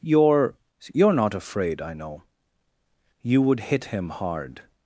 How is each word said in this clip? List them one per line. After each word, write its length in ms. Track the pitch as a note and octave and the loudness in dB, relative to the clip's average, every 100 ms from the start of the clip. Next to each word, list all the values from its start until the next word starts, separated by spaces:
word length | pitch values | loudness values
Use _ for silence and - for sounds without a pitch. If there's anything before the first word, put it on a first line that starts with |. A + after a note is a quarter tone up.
You're 540 | D#3+ D3+ D3+ D3 B2+ - _ _ - | 4 4 6 4 2 -4 _ _ -6
you're 200 | C#3+ G#3 | 2 4
not 220 | D#3+ G#2+ | 4 0
afraid, 440 | G2 - G#2 F2+ D2+ | -2 -8 -4 -4 -4
I 140 | D#2+ | -10
know. 300 | D#2 D#2 D2+ _ _ _ _ _ _ _ _ _ _ | -10 -12 -14 _ _ _ _ _ _ _ _ _ _
You 180 | A#2+ C3 | 0 2
would 260 | C3+ B2 - | 4 0 0
hit 140 | C3+ | -4
him 240 | - G2+ F2 | -4 -6 -6
hard!" 540 | - F#2 E2 C2+ B1 _ _ | -8 -6 -6 -10 -16 _ _